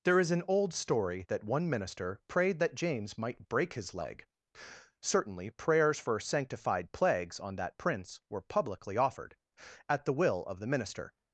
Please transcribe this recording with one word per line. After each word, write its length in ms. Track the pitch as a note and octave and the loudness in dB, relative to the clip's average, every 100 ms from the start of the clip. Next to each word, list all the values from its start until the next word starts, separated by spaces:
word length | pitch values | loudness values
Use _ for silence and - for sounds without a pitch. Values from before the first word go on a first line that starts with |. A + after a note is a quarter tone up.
There 160 | - F3+ | 6 4
is 120 | E3+ | 4
an 100 | F3 F3 | 2 2
old 260 | G3 G3+ | 2 2
story 540 | - - B2+ F#2 F#2 F#2 | -2 0 2 2 -2 -4
that 160 | G#2 | -4
one 260 | G#2 C#3 F3 | 0 0 0
minister 520 | A#2+ G2 - F#2 G2 - | 0 -2 -4 -6 -6 -2
prayed 300 | F3+ F#3 D#3+ | 2 2 2
that 160 | E3 | -2
James 460 | C3 E3+ B2 G#2 - | 0 -2 -2 -6 -4
might 280 | A2+ - - | -6 -6 -2
break 240 | A#2 F3 | 0 0
his 200 | B2 F#2 | -4 -8
leg: 320 | F2+ D2+ - _ _ _ - - - - _ | -6 -8 -10 _ _ _ -20 -18 -18 -20 _
certainly 480 | - G3 G#3 F#3 G2 | 2 2 2 -8 -8
prayers 480 | - - D#3+ D3+ D3 | -2 4 6 6 4
for 200 | - G#2+ | 0 -2
"sanctified 720 | - D3+ C3 A#2 - F#2 F2 | 0 -2 -2 -4 0 0 -2
plagues" 480 | - F#3 G2 F2 - | 2 4 4 -2 -6
on 160 | G2 F#2+ | -8 -4
that 200 | F2 - | -6 -2
prince 460 | F3+ A#2 F2+ - _ | -4 -4 -8 -16 _
were 120 | G2+ | -8
publicly 540 | - G#3 C3+ F#2 - G2+ | -2 -2 -2 -6 -4 0
offered, 400 | C3 - - - _ _ - - - | 0 0 -14 -16 _ _ -20 -20 -2
at 160 | C#3+ - | 0 2
the 80 | |
will 300 | C3+ F3 F#2 | 2 2 2
of 160 | - F#2 | -4 -6
the 120 | A2 | -2
minister. 400 | C#3 G2+ - - _ _ | -2 -2 -8 -12 _ _